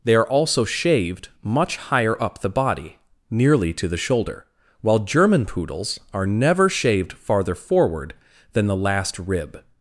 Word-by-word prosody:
They 115 Hz, -2 st, +4 dB
are 115 Hz, -, +4 dB
also 140 Hz, -3 st, +2 dB
shaved 95 Hz, -, 0 dB
much 165 Hz, -, 0 dB
higher 115 Hz, -1 st, 0 dB
up 115 Hz, -5 st, -4 dB
the 100 Hz, -, -3 dB
body, 130 Hz, +1 st, -2 dB, 0.3 s
nearly 120 Hz, -, +3 dB
to 95 Hz, -, -3 dB
the 85 Hz, 0 st, -4 dB
shoulder, -, -, -2 dB, 0.3 s
while 110 Hz, 0 st, +3 dB
German 160 Hz, -, +4 dB
Poodles 90 Hz, -5 st, -6 dB
are 95 Hz, 0 st, -2 dB
never 160 Hz, -, +4 dB
shaved 105 Hz, -, 0 dB
farther 95 Hz, -4 st, -1 dB
forward 175 Hz, -, 0 dB, 0.4 s
than 110 Hz, -3 st, +1 dB
the 100 Hz, -1 st, 0 dB
last 100 Hz, 0 st, -1 dB
rib. 95 Hz, -2 st, -6 dB
110 Hz, 155 wpm, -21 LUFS, 95-140 Hz, 0.4 s, They